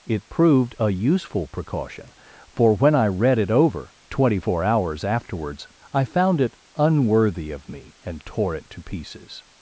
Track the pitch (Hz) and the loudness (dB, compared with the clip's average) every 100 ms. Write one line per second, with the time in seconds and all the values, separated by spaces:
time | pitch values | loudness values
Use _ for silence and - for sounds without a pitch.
0 | - 110 _ - 165 135 123 - 110 92 | -2 -4 _ 2 4 4 2 -2 -2 0
1 | 117 185 - 101 76 - 82 82 67 - | 0 0 -2 -6 -6 -8 -8 -8 -8 -12
2 | - _ - - - - 117 101 139 147 | -18 _ -20 -20 -14 2 4 6 4 4
3 | 110 92 120 120 98 117 160 82 65 _ | 2 2 2 2 2 4 2 0 -12 _
4 | _ - 131 101 107 87 92 113 87 78 | _ 0 0 2 -2 0 0 0 -2 -4
5 | 98 117 - 87 73 71 - _ - 135 | -4 -4 -4 -8 -8 -10 -16 _ -6 -4
6 | 135 180 190 170 123 _ _ - 151 151 | -2 0 2 2 0 _ _ -2 2 2
7 | 120 110 110 87 76 73 - 71 71 _ | 4 4 2 0 -8 -10 -12 -16 -18 _
8 | - 78 - - 98 78 - - - 87 | -12 -12 -10 -4 -4 -4 -10 -18 -12 -12
9 | 76 - - - _ _ | -12 -18 -20 -20 _ _